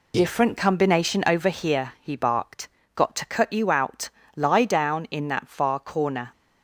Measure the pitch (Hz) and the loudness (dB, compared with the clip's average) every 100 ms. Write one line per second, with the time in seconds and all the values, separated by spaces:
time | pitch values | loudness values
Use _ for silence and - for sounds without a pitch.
0 | _ 185 170 - 233 - 196 185 190 170 | _ 0 0 2 0 2 0 2 4 4
1 | 170 196 175 170 185 170 165 139 127 - | 2 0 2 2 0 -2 -2 -2 -4 -12
2 | - 139 123 117 - - - _ _ - | -10 -2 0 0 -4 -14 -18 _ _ 0
3 | - - - - 226 214 208 143 135 - | 0 0 -8 -2 0 0 0 0 -2 -6
4 | - _ _ - 143 190 240 165 147 156 | -14 _ _ -2 2 2 4 0 0 -4
5 | 165 156 147 135 - - 139 139 - 160 | -6 -6 -4 -6 -8 -4 -2 -2 -6 -4
6 | 147 131 120 _ _ _ | -2 -4 -10 _ _ _